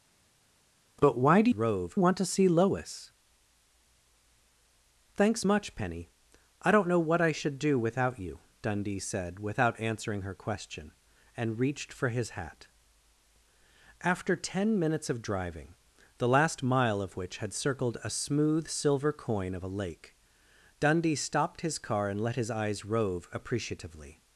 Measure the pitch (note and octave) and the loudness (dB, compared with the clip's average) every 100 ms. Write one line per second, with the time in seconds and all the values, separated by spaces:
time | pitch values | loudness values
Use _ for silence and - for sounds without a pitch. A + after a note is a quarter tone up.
0 | _ _ _ _ _ _ _ _ _ - | _ _ _ _ _ _ _ _ _ 2
1 | C#3+ A#2+ C3+ F#3+ A3+ G#2 A2+ G2 F2 - | 2 4 6 6 4 2 0 0 -2 2
2 | F3+ F#3 F#3 - F#3+ E3+ F#3+ F#2+ - - | 2 2 -2 2 4 6 4 2 -6 -16
3 | - _ _ _ _ _ _ _ _ _ | -18 _ _ _ _ _ _ _ _ _
4 | _ _ _ _ _ _ _ _ _ _ | _ _ _ _ _ _ _ _ _ _
5 | _ - G#3 A3+ F#3 G3+ - - F#2+ E2+ | _ 2 2 4 2 2 0 -8 -8 -8
6 | E2+ _ _ _ _ _ D#3+ G#3 F3 F3 | -12 _ _ _ _ _ 4 4 6 4
7 | D#3 E3+ E3 D3 D#3 C3+ D3+ C3+ A2+ C3 | 4 4 4 2 -4 0 2 4 2 0
8 | B2+ B2+ F2+ - _ _ A2 G#2 G2+ G2 | -2 -2 -10 -10 _ _ -4 -2 -4 -6
9 | - G#2 F2 F#2+ G#2 G#2 A#2+ A2 A2+ A2 | -4 -4 -6 -6 -4 2 2 2 -4 -4
10 | - G#2 F#2+ F#2 - G#2 - - D#2 _ | -4 -6 -6 -8 -6 -6 -8 -14 -16 _
11 | _ _ _ - A#2 A2 C3 D3 - - | _ _ _ -6 -4 0 -2 -2 -12 -4
12 | C3 B2 A2 - D#2 - - _ _ _ | -2 -2 -4 -8 -12 -14 -20 _ _ _
13 | _ _ _ _ _ _ _ _ - _ | _ _ _ _ _ _ _ _ -20 _
14 | F3 F3+ - F3+ - F#3 G#3 G#3+ D#3+ C3+ | -2 0 0 -2 -2 -2 0 2 2 0
15 | - B2 A2 G2 F2+ E2 C#2 - _ _ | -2 -6 -2 -2 -4 -8 -16 -20 _ _
16 | _ _ A#2+ C3 D#3+ - B2+ C3 B2 G2+ | _ _ 2 4 4 0 0 2 2 2
17 | F#2+ - F2+ - G#2 - D3 C3 B2 A2 | -4 -6 -8 -8 -8 -4 -4 0 -2 -2
18 | G#2+ - - C#3+ D3+ D#3 D3+ - D3 C#3 | -6 -6 -2 2 2 0 -2 0 2 2
19 | D3 - - G#2 F#2 F#2 F#2+ G2 F#2 D#2 | 0 -2 -4 -2 -2 -6 -6 -4 -6 -8
20 | - _ _ _ _ _ _ _ D3+ E3 | -18 _ _ _ _ _ _ _ 2 4
21 | E3 C#3+ - D3+ D#3+ - E3 - - G#2+ | 2 -2 -2 -2 -2 -4 -6 -6 -2 0
22 | G2+ G2+ A2+ A#2+ A2 A2 G#2+ G2+ G2 A2+ | 0 0 -2 -2 -2 -2 -2 -4 -2 0
23 | G#2 F2+ - - - A2+ - - E2+ E2 | 0 -2 -6 -12 -4 -4 -4 -10 -10 -14
24 | D2+ - _ | -20 -20 _